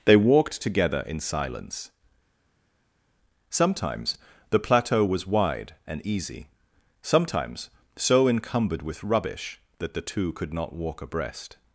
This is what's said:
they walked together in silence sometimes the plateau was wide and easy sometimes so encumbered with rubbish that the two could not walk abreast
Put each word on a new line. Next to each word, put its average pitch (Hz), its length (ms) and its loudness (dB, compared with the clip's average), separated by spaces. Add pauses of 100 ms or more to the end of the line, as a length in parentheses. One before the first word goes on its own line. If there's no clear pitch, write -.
they 110 100 10
walked 123 480 4
together 85 460 0
in 76 120 -6
silence 64 720 -8 (1600)
sometimes 64 680 -2 (340)
the 110 80 4
plateau 120 460 4
was 92 240 0
wide 82 460 0 (120)
and 80 200 -8
easy 92 420 -6 (540)
sometimes 80 680 0 (280)
so 131 300 4
encumbered 113 540 0
with 78 220 -8
rubbish 104 560 -4 (200)
that 82 140 -6
the - 80 -6
two 90 320 -4
could 80 200 -8
not 82 200 -6
walk 82 280 -6
abreast 69 560 -8 (160)